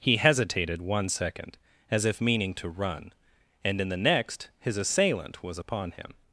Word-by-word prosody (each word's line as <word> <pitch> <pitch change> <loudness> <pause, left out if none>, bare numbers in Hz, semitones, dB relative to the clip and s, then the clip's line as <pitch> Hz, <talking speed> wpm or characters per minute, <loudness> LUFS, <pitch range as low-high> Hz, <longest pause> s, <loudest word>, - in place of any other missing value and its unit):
He 125 -4 +6
hesitated 105 - +3
one 100 +1 -1
second, - - -4 0.3
as 110 0 +2
if 110 -2 +1
meaning 110 -5 +2
to - - -7
run; 90 -2 -6 0.5
and 100 0 0
in 95 -1 -1
the 90 - -3
next - - +2
his 120 - -3
assailant 180 - +1
was 90 -1 -8
upon 95 0 -6
him. - - -15
100 Hz, 170 wpm, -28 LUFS, 90-115 Hz, 0.5 s, He